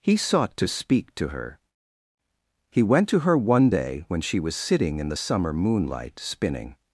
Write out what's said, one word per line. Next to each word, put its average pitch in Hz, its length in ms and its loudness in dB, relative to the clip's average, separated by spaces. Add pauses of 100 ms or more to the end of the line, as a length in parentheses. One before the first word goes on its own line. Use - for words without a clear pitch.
He 208 160 4
sought - 400 0
to 92 100 0
speak - 480 -2
to - 120 -4
her. 65 320 -10 (1120)
He 123 100 2
went 135 280 4
to 185 120 2
her 165 160 2
one 123 340 4
day 71 400 -2
when 82 140 -2
she - 160 -4
was 80 160 -2
sitting 82 460 0
in 76 80 -4
the 76 80 -4
summer 82 400 -2
moonlight 80 680 -2
spinning. 67 560 -6 (180)